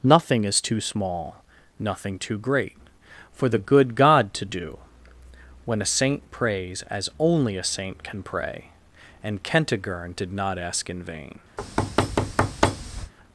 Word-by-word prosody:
Nothing 130 -5 +6
is 100 +1 +4
too 110 -2 -1
small, 95 -5 -5 0.4
nothing 100 -1 -5
too 105 +3 -5
great, 130 +5 0 0.6
for 130 - +2
the 115 -1 +2
good 130 +4 +5
God 135 -5 +7
to - - -4
do 95 -3 -8 0.9
when 115 -2 -1
a 100 - -3
saint 135 +7 +2
prays 95 -5 -3
as 100 -1 -3
only 155 - +3
a 90 - -6
saint 95 -2 -3
can 100 -3 -9
pray, - - -7 0.6
and 105 -3 -6
Kentigern 95 - -1
did 95 -1 -6
not 95 -1 -3
ask 85 -1 -3
in 90 +1 -8
vain. 80 -5 -13
100 Hz, 135 wpm, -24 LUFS, 95-130 Hz, 0.9 s, God